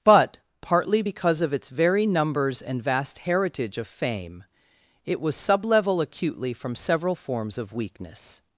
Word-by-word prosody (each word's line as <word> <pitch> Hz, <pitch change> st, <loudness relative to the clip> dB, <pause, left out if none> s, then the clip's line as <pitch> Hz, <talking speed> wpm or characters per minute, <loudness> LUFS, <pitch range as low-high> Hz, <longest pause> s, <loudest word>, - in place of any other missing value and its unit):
But, 210 Hz, -2 st, +8 dB, 0.2 s
partly 190 Hz, +5 st, +2 dB
because 180 Hz, -5 st, 0 dB
of 160 Hz, -4 st, 0 dB
its 140 Hz, 0 st, -3 dB
very 175 Hz, +10 st, +3 dB
numbers 150 Hz, -7 st, +1 dB
and 125 Hz, -2 st, -5 dB
vast 135 Hz, 0 st, -1 dB
heritage 175 Hz, -, -1 dB
of 115 Hz, -2 st, -5 dB
fame, 95 Hz, -4 st, -6 dB, 0.6 s
it -, -, -2 dB
was 155 Hz, -3 st, -1 dB
sublevel 200 Hz, -2 st, +3 dB
acutely 150 Hz, -5 st, -3 dB
from 120 Hz, +1 st, -7 dB
several 175 Hz, +5 st, 0 dB
forms 115 Hz, -, -6 dB
of 110 Hz, -3 st, -7 dB
weakness. 100 Hz, -6 st, -10 dB
150 Hz, 145 wpm, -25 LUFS, 120-185 Hz, 0.6 s, But